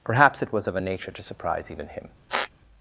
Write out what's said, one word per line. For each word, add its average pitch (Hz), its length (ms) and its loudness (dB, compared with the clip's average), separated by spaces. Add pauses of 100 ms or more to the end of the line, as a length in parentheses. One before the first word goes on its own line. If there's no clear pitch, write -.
Perhaps 135 380 6
it 123 100 -2
was 104 160 0
of 92 80 -4
a 95 60 0
nature 95 320 -4
to 101 100 -14
surprise 82 480 -6
even 76 180 -10
him. - 200 -14 (720)